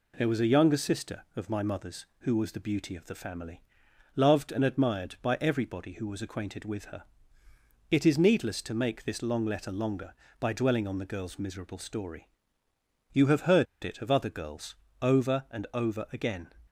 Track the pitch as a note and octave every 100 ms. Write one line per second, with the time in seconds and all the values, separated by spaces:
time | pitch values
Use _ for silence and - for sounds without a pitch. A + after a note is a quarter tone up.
0 | _ - A#2 A2+ A#2 C#3 D#3+ C#3+ - E3
1 | - F#2 - - G2+ G#2+ G#2 F#2+ F2+ -
2 | - _ - A2+ G#2 - G#2 G2+ - F2
3 | - F#2 G#2 E2+ E2+ E2+ _ _ _ _
4 | _ - C3+ D3+ - - C3+ C3 C3 G2
5 | F#2 - A#2+ C3 D3+ C3+ A2+ F#2 F2+ -
6 | G#2+ G2+ A2+ - G2+ - G#2+ G#2 - -
7 | - _ _ _ - - _ _ _ D#3
8 | D#3+ D3 F#3 A3+ A2+ - - A2+ B2 -
9 | - G#2+ A#2 A#2 A2 G2+ - G2 A2 G2+
10 | F#2+ _ _ _ A#2+ G#2+ C3 A#2+ G2+ F#2+
11 | G2 G2+ F2+ - G2+ G2 F2 F#2 - A2+
12 | F#2 D#2+ _ _ _ _ _ _ _ _
13 | _ C3+ C#3 D3 E3 F3+ B2 _ F2+ -
14 | G#2+ C3+ A2 - D2+ D2+ - - _ _
15 | C3 C3+ B2 C3+ - A#2 G2 B2 A#2 G#2+
16 | - B2+ B2 F#2 E2 - -